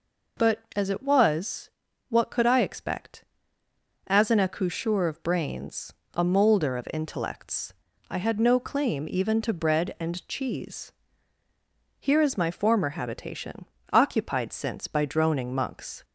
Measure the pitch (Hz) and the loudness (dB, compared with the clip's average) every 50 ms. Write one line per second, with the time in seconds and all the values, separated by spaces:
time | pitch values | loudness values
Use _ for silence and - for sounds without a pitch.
0 | _ _ _ _ _ _ _ - 226 226 220 - _ _ - 208 196 190 196 - | _ _ _ _ _ _ _ 2 2 2 2 0 _ _ -4 -2 0 0 -2 -4
1 | 262 277 285 277 220 160 151 160 202 - - - - - _ _ _ _ _ _ | 0 2 4 6 6 4 4 0 -4 -6 -10 -12 -14 -18 _ _ _ _ _ _
2 | _ _ 233 226 226 - - - 226 233 254 262 208 - - - _ - - - | _ _ 0 0 0 2 0 0 2 4 4 2 2 0 -4 -10 _ -6 -6 -6
3 | _ - - - _ _ _ _ _ _ _ _ _ _ _ _ _ _ _ _ | _ -18 -20 -20 _ _ _ _ _ _ _ _ _ _ _ _ _ _ _ _
4 | _ - 190 202 220 - 233 208 190 185 - - 196 180 - - - 220 214 202 | _ 2 2 2 4 4 4 2 2 0 0 -2 -2 -2 -2 -2 -2 0 0 2
5 | 180 165 151 _ _ 170 180 175 156 135 127 127 139 147 - - - - _ _ | 0 0 -2 _ _ 0 0 0 0 -2 -4 -6 -8 -10 -10 -12 -14 -14 _ _
6 | _ _ _ - 175 175 185 196 208 220 220 196 156 135 127 123 120 - - 156 | _ _ _ 0 0 2 4 4 6 6 4 4 2 0 -2 -2 -4 -4 -4 -4
7 | 156 - - 135 113 - - _ - - - - - - - _ _ _ _ _ | -4 -4 -4 -4 -4 -4 -6 _ -10 -10 -8 -8 -8 -10 -16 _ _ _ _ _
8 | _ _ - 180 175 226 220 208 226 240 247 247 247 - - 277 294 240 156 139 | _ _ -6 -2 -2 -2 0 2 4 4 4 2 0 -2 -4 -2 0 0 0 -2
9 | 147 - - 180 185 214 220 220 220 - 190 160 - 156 156 156 175 175 - _ | -4 -2 -2 0 0 2 0 0 0 -2 -4 0 0 2 2 2 0 -2 -4 _
10 | 165 165 170 180 _ - - - 262 262 196 135 - - - - - - _ _ | -4 -4 -4 -6 _ -12 -8 -6 -4 -4 -4 -6 -6 -10 -12 -14 -16 -16 _ _
11 | _ _ _ _ _ _ _ _ _ _ _ _ _ _ _ _ _ _ _ _ | _ _ _ _ _ _ _ _ _ _ _ _ _ _ _ _ _ _ _ _
12 | - - 285 311 311 277 - 202 170 165 165 - - 214 226 214 170 143 147 160 | 0 2 4 4 4 2 2 0 -2 -2 0 0 2 2 2 2 2 -2 -2 -4
13 | 127 123 113 - - - - - - - - - - _ _ _ _ - - 214 | -6 -6 -6 -8 -8 -10 -10 -10 -10 -10 -12 -12 -16 _ _ _ _ 2 4 4
14 | 277 - - 220 - - - 131 120 - - - - 131 - - - - - 147 | 4 4 0 -2 -2 0 -2 -2 -2 -4 -8 -6 -6 -4 -4 -6 -10 -4 -2 -2
15 | 151 139 - 156 160 160 156 139 123 123 127 135 127 - - - - - - - | -2 0 2 2 2 2 2 0 -2 -2 -2 -2 -2 -4 -6 -12 -14 -14 -16 -16
16 | - _ | -18 _